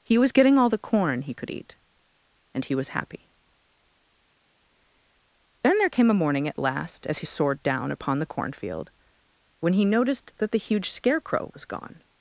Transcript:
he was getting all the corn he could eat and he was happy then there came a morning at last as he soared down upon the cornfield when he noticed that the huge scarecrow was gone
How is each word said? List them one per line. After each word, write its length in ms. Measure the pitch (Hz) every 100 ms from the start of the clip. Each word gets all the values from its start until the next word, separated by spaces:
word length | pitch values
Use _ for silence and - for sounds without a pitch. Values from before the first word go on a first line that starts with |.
he 140 | _ 226
was 140 | 254
getting 260 | - 262 277
all 120 | 240
the 80 | 220
corn 460 | - 214 170 123
he 100 | 139
could 160 | - -
eat 260 | - - - _ _ _ _ _ _ _
and 120 | -
he 100 | -
was 140 | 135 131
happy 400 | - - - _ _ _ _ _ _ _ _ _ _ _ _ _ _ _ _ _ _ _ _ _ _ _ _
then 160 | 254 403
there 120 | 381
came 200 | - 233
a 40 |
morning 320 | 208 151 139 147
at 120 | -
last 480 | 139 139 165 - -
as 140 | 156
he 60 |
soared 380 | - - 143 139
down 300 | 143 131 139
upon 260 | 139 - 139
the 80 | 156
cornfield 640 | - - - 90 80 - _ _ _ _ _ _ _
when 140 | 170
he 120 | 190 202
noticed 480 | 220 254 277 - _
that 140 | 214
the 60 | 226
huge 320 | - 208 -
scarecrow 600 | - 240 311 - - -
was 120 | - -
gone 360 | - - - _ _